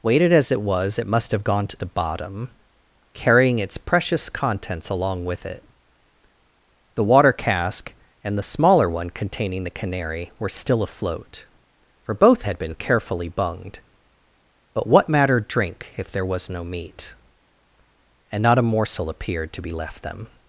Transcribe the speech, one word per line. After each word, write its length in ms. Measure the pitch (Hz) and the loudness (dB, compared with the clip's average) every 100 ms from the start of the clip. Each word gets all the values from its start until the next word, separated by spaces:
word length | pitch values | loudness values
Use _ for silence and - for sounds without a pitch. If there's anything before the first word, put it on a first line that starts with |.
Weighted 300 | 113 135 175 | 2 4 6
as 180 | 165 135 | 4 4
it 100 | 120 | 0
was, 360 | 104 92 95 107 | 0 -2 0 -2
it 100 | 101 | 0
must 240 | 113 - | 0 2
have 120 | 107 | 0
gone 240 | 104 101 101 | 0 -2 -2
to 100 | - | -6
the 80 | |
bottom, 640 | 92 - 82 82 95 98 127 - _ _ _ _ _ | -6 -4 -4 -4 -8 -10 -12 -14 _ _ _ _ _
carrying 460 | - - 120 131 120 | -2 6 6 6 2
its 180 | 98 - | 0 -4
precious 520 | - 175 - 165 - | 0 0 2 0 -2
contents 600 | - 131 101 - 82 - | -2 -2 -2 -6 -6 -4
along 360 | 95 95 92 | -2 -2 -4
with 200 | 90 87 | -4 -6
it. 180 | 95 90 _ _ _ _ _ _ _ _ _ _ _ _ _ | -8 -12 _ _ _ _ _ _ _ _ _ _ _ _ _
The 80 | - | -4
water 280 | 104 131 143 | 4 6 6
cask 640 | - - 92 87 - - - _ _ | 2 -2 0 0 -4 -6 -20 _ _
and 140 | 104 101 | -4 -2
the 60 | |
smaller 460 | - - 160 185 92 | -2 2 4 6 4
one 220 | 82 87 | -2 -6
containing 540 | - 101 - 101 92 | -6 -8 -4 -4 -4
the 60 | 90 | -6
Canary 640 | - 98 92 80 80 87 - | -6 -6 -4 -6 -6 -8 -6
were 100 | 104 | -2
still 320 | - - 120 | 0 2 0
afloat, 640 | 101 - 92 82 - - - _ _ _ _ _ | 0 -4 -6 -4 -10 -20 -20 _ _ _ _ _
for 120 | - | -8
both 300 | 104 220 254 | 4 6 6
had 140 | 104 92 | 0 -6
been 180 | 80 80 | -8 -8
carefully 520 | - 117 - 87 87 | 0 0 2 -6 -4
bunged; 520 | 87 90 85 95 - _ _ _ _ _ _ _ _ _ | -2 -2 -4 -14 -18 _ _ _ _ _ _ _ _ _
but 140 | 117 110 | -6 4
what 220 | 127 - | 4 4
mattered 380 | 151 135 127 110 | 2 4 2 0
drink 400 | 123 92 87 - - | -2 -2 -6 -14 -10
if 120 | - | -8
there 160 | 98 92 | -4 -2
was 220 | 92 - | -4 -4
no 160 | 90 | -6
meat? 500 | 87 90 80 - - - _ _ _ _ _ _ _ _ _ _ _ | -8 -10 -10 -8 -8 -8 _ _ _ _ _ _ _ _ _ _ _
and 100 | 104 | 0
not 180 | 117 120 | 4 4
a 20 | |
morsel 480 | 117 110 107 - 80 | 4 2 0 -2 -4
appeared 420 | - - 85 80 | -6 -4 -4 -4
to 80 | - | -8
be 120 | 87 | -8
left 300 | 82 78 - | -8 -10 -10
them. 280 | - 87 110 _ | -12 -12 -14 _